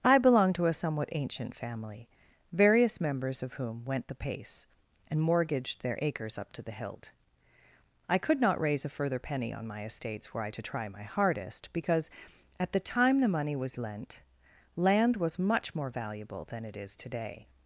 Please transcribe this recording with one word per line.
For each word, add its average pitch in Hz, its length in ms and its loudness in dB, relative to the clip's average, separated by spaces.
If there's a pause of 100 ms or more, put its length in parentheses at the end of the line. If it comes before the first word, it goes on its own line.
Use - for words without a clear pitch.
I 262 140 8
belong 233 360 8
to 175 120 0
a 165 80 4
somewhat 151 380 0
ancient 135 420 -4
family, 113 560 -8 (420)
various 208 480 6
members 135 440 0
of 131 100 -6
whom 117 320 -6
went 135 220 -4
the - 80 -10
pace, - 500 -6 (420)
and 156 140 0
mortgaged 160 640 0
their 123 180 -2
acres 127 380 -2
up - 140 -8
to - 100 -10
the 113 80 -10
hilt. 101 400 -10 (960)
I 190 80 4
could 277 240 2
not 202 180 4
raise 147 240 2
a 147 60 -4
further 135 300 -2
penny 123 340 -4
on 110 140 -8
my 107 180 -8
estates 107 480 -6
were 113 80 -4
I 107 80 -4
to 107 140 -8
try 117 240 -6
my 101 160 -10
hardest, 135 680 -2
because 165 360 0 (500)
at 180 140 -2
the 196 60 2
time 262 420 4
the 240 80 4
money 151 260 0
was 131 240 -4
lent, 107 420 -8 (540)
land 214 420 4
was 170 220 0
much 196 360 0
more 143 140 -4
valuable 107 580 -8
than 113 160 -8
it 104 140 -10
is 101 180 -8
today. 117 520 -8 (200)